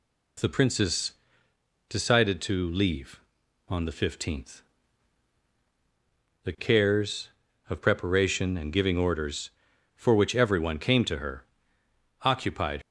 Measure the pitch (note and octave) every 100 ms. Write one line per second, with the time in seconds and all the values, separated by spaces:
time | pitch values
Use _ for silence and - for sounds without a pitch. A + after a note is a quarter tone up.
0 | _ _ _ - A2 - C3 - F#2+ -
1 | - _ _ _ _ _ _ _ _ G#2+
2 | - A#2+ G#2 F2 - F#2 F2 F2 G2+ D2
3 | C2+ - _ _ _ _ _ F2+ E2 D#2
4 | F2+ - - D2 - - _ _ _ _
5 | _ _ _ _ _ _ _ _ _ _
6 | _ _ _ _ - E2 - A2+ G2+ G#2
7 | G2+ - - _ _ _ _ E2+ - G2+
8 | F2+ F#2 F#2+ - F#2 F2+ D#2 G2 F#2+ F2
9 | F2+ D#2+ D2+ D2 - _ _ _ _ _
10 | - G#2+ G2 A#2 A#2 F#2 E2 D#2 - B2+
11 | G#2 D#2 C#2+ C2+ _ _ _ _ _ _
12 | _ _ C3 B2+ G2 - D#2+ D2 -